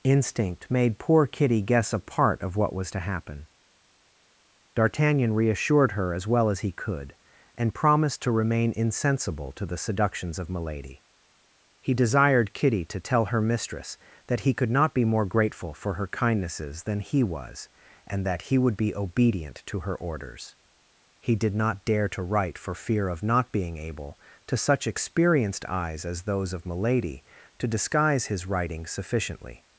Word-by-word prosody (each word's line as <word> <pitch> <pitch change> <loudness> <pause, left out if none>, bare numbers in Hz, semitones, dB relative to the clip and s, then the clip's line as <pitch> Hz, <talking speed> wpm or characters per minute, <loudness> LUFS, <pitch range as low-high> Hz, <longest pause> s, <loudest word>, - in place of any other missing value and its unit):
Instinct 125 -10 +1
made 120 -4 +3
poor 160 0 +5
Kitty 125 -5 +2
guess 115 +2 +2
a - - +1
part - - +1
of 95 0 -5
what 105 -1 +1
was 95 -1 -5
to 95 - -4
happen. 80 -5 -7 1.3
D'Artagnan 135 0 +3
reassured 115 +6 +4
her 90 -4 -2
as 95 +5 -6
well 115 -2 +4
as 95 -3 -1
he 100 - -2
could, 70 -5 -8 0.4
and 115 -2 -1
promised 150 -2 +3
to 125 - +1
remain 115 0 +2
insensible 115 - -1
to 100 +7 -7
the 90 +1 -6
seductions 95 -6 -2
of 90 - -6
Milady. 75 -6 -8 0.8
He 130 - 0
desired 125 -2 +5
Kitty 110 - +1
to 95 +3 -8
tell 115 +1 +2
her 115 0 0
mistress 115 0 -2 0.3
that 120 - -1
he 135 - +3
could 120 0 -1
not 150 +5 +4
be 125 - +3
more 110 -1 +2
grateful 100 -5 0
for 95 +5 -5
her 100 +1 -4
kindnesses 90 -9 -2
than 105 -1 -2
he 130 +6 +1
was, 80 - -8 0.4
and 100 -1 -4
that 90 -3 -2
he 135 - +2
would 125 -5 +3
be 105 -1 -1
obedient 95 - 0
to - - -5
her - - -5
orders. - - -10 0.6
He 115 - +1
did 105 -1 0
not 110 -2 -1
dare 105 -2 +2
to 95 - -6
write 95 -3 -1
for - - -8
fear 105 -4 -1
of 90 +3 -6
not 120 +2 +2
being 85 -6 -3
able, 75 -2 -11 0.3
to - - -1
such - - +2
experienced 150 - +2
eyes 85 -3 -5
as 85 0 -6
those 95 -2 -2
of 90 -1 -8
Milady, 90 - -1 0.3
to - - -2
disguise 140 +4 +2
his 95 -3 -4
writing 85 -4 -3
sufficiently. - - -5
105 Hz, 170 wpm, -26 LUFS, 90-120 Hz, 1.3 s, poor